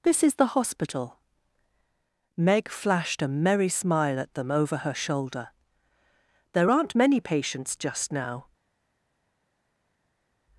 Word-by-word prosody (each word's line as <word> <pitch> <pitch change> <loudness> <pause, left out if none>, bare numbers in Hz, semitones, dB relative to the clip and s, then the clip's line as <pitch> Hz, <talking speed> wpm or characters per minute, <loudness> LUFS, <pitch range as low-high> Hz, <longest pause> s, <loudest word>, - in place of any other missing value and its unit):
"This 335 -2 +4
is 295 -4 +5
the 275 - +5
hospital." 145 - -3 1.2
Meg 195 +5 +3
flashed 180 -7 -1
a 150 - 0
merry 185 +8 +2
smile 155 -7 +1
at - - -8
them 135 -2 -5
over 150 +1 0
her 145 +1 -4
shoulder. 130 -4 -4 1.0
"There 175 0 +4
aren't 310 -6 +2
many 260 +1 +5
patients 140 -6 -3
just - - -4
now. 125 -2 -6
155 Hz, 115 wpm, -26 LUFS, 140-200 Hz, 1.2 s, is